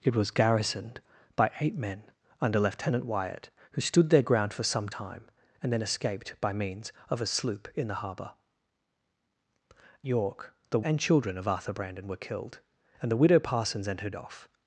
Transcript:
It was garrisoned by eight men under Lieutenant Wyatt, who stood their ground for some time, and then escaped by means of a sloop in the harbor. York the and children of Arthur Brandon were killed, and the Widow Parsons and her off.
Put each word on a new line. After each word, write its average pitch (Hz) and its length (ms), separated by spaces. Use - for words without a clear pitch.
It 120 120
was 104 160
garrisoned 110 680
by 110 240
eight 156 160
men 107 280
under 107 200
Lieutenant 120 460
Wyatt, 98 440
who - 80
stood 165 280
their 151 140
ground 107 280
for - 120
some 104 260
time, - 380
and 123 120
then 113 80
escaped - 580
by 101 140
means 101 400
of 120 120
a 110 60
sloop - 480
in 123 140
the 98 120
harbor. 95 300
York 117 460
the 117 160
and 156 160
children 120 360
of 95 120
Arthur 98 240
Brandon 95 340
were 95 100
killed, - 440
and 120 80
the 113 60
Widow 156 240
Parsons 110 480
and 92 140
her 101 140
off. - 320